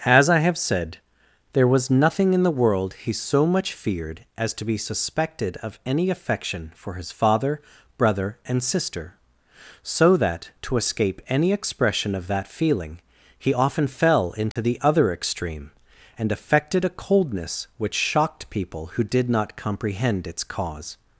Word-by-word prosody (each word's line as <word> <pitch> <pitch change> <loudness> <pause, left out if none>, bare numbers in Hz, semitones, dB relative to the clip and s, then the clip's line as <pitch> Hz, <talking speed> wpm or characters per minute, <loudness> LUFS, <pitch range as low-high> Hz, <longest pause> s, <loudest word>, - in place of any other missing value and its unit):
As 130 +5 +8
I 170 -2 +7
have 170 +2 +2
said, 90 - -2 0.6
there 130 -2 +5
was 130 +1 +3
nothing 165 +8 +4
in 185 - +4
the 175 -7 +2
world 100 -5 +2
he 115 - -5
so 140 +6 +2
much 190 +3 +1
feared 80 -6 -6
as 115 -1 -2
to 105 - -7
be 110 -1 -1
suspected 115 +10 -3
of 110 -3 -10
any 155 +9 0
affection 100 - -4
for 100 - -10
his 90 -1 -9
father, 135 +7 +1 0.4
brother, 105 -3 +1
and 125 0 -1
sister; 95 - -3 0.7
so 170 +3 +5
that, 85 - -1
to - - -2
escape 95 - 0
any 150 +8 +2
expression 105 - 0
of 95 0 -7
that 100 -1 -2
feeling, 90 - -2 0.4
he 135 - +1
often 140 +3 +1
fell 135 - +3
into 110 +2 -3
the 120 +2 -1
other 150 - +4
extreme, 75 -3 -5 0.5
and 110 -1 -2
affected 150 - +1
a 185 - +1
coldness 175 - -1
which - - -4
shocked 155 0 0
people 85 -6 -6
who 120 - +1
did 125 +3 0
not 110 -3 0
comprehend 105 -1 -3
its 85 0 -5
cause. 80 -5 -7
120 Hz, 160 wpm, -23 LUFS, 95-150 Hz, 0.7 s, As